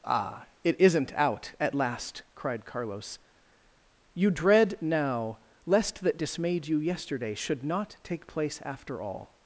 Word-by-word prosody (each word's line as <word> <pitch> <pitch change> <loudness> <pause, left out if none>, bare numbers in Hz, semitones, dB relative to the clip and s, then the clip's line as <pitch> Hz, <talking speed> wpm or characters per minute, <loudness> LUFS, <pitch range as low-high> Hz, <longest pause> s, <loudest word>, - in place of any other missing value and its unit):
"Ah, - - -1 0.2
it 170 - +2
isn't 170 -8 +6
out 145 -2 +1
at 150 -2 +1
last!" 125 -4 -2
cried - - -5
Carlos. 110 -4 -7 0.9
"You 200 +3 +4
dread 200 +4 +6
now 130 -9 0 0.3
lest 205 +4 +3
that 180 - +2
dismayed 170 0 -2
you 155 -1 +2
yesterday 150 -9 -3
should 135 +5 -3
not 185 +8 -3
take 170 -3 -7
place 150 -1 -3
after 135 -1 -8
all! - - -9
155 Hz, 140 wpm, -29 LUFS, 135-175 Hz, 0.9 s, isn't